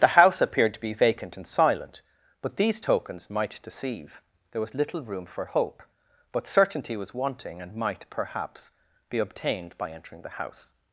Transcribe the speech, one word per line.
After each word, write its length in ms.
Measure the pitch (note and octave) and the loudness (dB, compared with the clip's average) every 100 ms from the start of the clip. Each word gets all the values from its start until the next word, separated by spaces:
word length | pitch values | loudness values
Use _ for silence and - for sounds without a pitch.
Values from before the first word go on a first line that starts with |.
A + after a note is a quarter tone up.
The 160 | C3 - | 8 8
house 240 | F#3 - | 8 6
appeared 320 | B2 - A2+ | 0 4 2
to 60 | - | 2
be 160 | A2 | -8
vacant 420 | G#2+ A#2+ A2 F#2+ - | 2 2 2 -8 -12
and 80 | |
silent; 560 | - - D#3 F#2 C#2+ - _ _ _ _ | -6 2 2 2 -6 -16 _ _ _ _
but 140 | C#3 - | -8 0
these 240 | A3 G#3+ | 0 0
tokens 500 | - G2+ - F2+ - | 2 0 0 -14 -6
might 300 | G#2+ G#2+ - | -4 -4 -6
deceive. 600 | - - C3+ G#2 D2 - _ _ _ | -14 -8 -8 -8 -12 -20 _ _ _
There 80 | A2+ | -6
was 120 | G#2+ | -4
little 300 | C3 D3 F3 | -2 -4 -4
room 220 | A#2 F#2+ | -6 -8
for 220 | F2+ - F#2 | -8 -10 -2
hope; 360 | - G2 - - _ _ _ _ | 0 0 -6 -20 _ _ _ _
but 160 | A#2+ - | -4 2
certainty 480 | - G3 D#3 - | 4 4 0 -6
was 180 | A2 G2 | -6 -6
wanting, 480 | B2 C#3 B2 F2 F2 | -4 -6 -6 -12 -12
and 140 | F2+ | -10
might, 300 | G#2+ A2 F#2+ - | -4 -4 -4 -8
perhaps, 640 | - G2 G#2+ E2 - - _ _ _ _ | -6 -6 -6 -8 -12 -20 _ _ _ _
be 100 | A#2+ | -4
obtained 580 | G2+ - D3+ G2+ F2 - | -4 -4 -4 -4 -8 -10
by 140 | F2 | -10
entering 300 | D#2+ - E2+ | -10 -16 -14
the 80 | - | -12
house. 440 | - C#2 - - _ _ | -8 -10 -10 -20 _ _